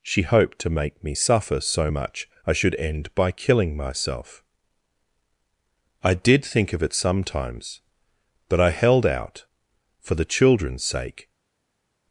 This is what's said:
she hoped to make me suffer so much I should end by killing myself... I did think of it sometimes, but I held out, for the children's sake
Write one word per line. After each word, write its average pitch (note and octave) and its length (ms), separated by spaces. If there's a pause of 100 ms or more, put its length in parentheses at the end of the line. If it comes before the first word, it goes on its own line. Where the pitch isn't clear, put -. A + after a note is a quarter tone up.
she - 220
hoped G#2 360
to - 100
make D2+ 340
me D2+ 100
suffer D2 500
so D2+ 300
much C#2+ 400 (160)
I E2 80
should F2+ 220
end D#2 400
by F#2 160
killing G2 460
myself... C2 640 (1600)
I F#2+ 120
did B2+ 300
think G#2+ 280
of E2 100
it D#2 100
sometimes, D2+ 880 (680)
but F2 140
I F2 80
held B2 360
out, B1+ 400 (560)
for - 140
the D#2+ 100
children's F#2+ 600
sake - 400 (880)